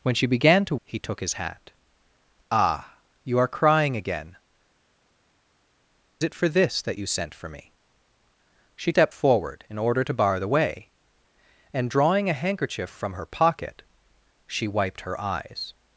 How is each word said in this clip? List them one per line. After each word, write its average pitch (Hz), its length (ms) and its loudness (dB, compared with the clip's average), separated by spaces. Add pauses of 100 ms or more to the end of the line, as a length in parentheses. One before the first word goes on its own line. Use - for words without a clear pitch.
When 127 120 2
she - 100 2
began 151 400 4
to 156 100 -4 (100)
he - 120 -8
took - 220 -6
his 92 140 -6
hat: - 360 -10 (800)
"Ah, 87 460 2 (280)
you 123 140 0
are 123 100 4
crying 151 480 2
again! 87 400 -6 (1900)
It - 100 -4
for 175 140 0
this 170 340 2
that 92 160 -6
you 98 80 -6
sent 85 260 -4
for - 160 -14
me?" - 260 -16 (1000)
She - 160 -2
step 160 220 4
forward 95 580 2
in 107 80 -8
order 120 280 0
to - 80 -4
bar 98 260 2
the 98 80 -4
way, 139 400 0 (840)
and 123 160 -2
drawing 175 400 2
a 139 140 -2
handkerchief 160 460 -4
from 98 240 -8
her 92 120 -8
pocket - 580 0 (640)
she - 240 -6
wiped 98 320 -2
her - 180 -8
eyes. - 540 -8 (220)